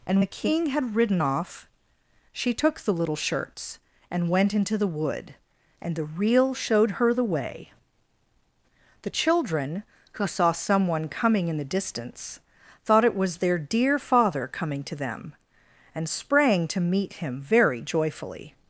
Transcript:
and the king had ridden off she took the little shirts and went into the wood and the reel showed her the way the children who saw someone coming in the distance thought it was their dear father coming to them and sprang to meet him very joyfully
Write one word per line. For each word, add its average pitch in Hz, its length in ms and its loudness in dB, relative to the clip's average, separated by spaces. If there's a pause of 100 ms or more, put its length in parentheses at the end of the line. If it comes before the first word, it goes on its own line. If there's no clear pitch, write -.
and 196 180 4
the 196 60 4
king 311 420 -2
had 254 280 -2
ridden 202 280 2
off 143 460 -2 (640)
she - 200 -2
took 302 280 0
the 208 120 0
little 165 240 0
shirts - 600 -6 (300)
and 175 220 0
went 196 240 4
into 208 220 0
the 202 100 0
wood 151 480 -4 (460)
and 165 160 -4
the 156 80 -4
reel 233 500 2
showed 214 380 2
her 240 200 2
the 247 120 0
way 151 460 -4 (1300)
the - 80 -4
children 180 720 0 (300)
who 196 160 -2
saw 170 240 2
someone 170 560 0
coming 208 400 0
in 160 80 -2
the 147 80 -4
distance - 760 -8 (460)
thought 220 180 6
it 240 140 2
was 185 220 -2
their 180 200 0
dear 247 400 0
father 180 480 2
coming 143 380 -6
to - 100 -8
them 139 380 -8 (600)
and 160 160 -6
sprang 240 600 2
to - 100 -2
meet 185 360 0
him 135 260 -6
very 139 400 2
joyfully 151 760 -4 (140)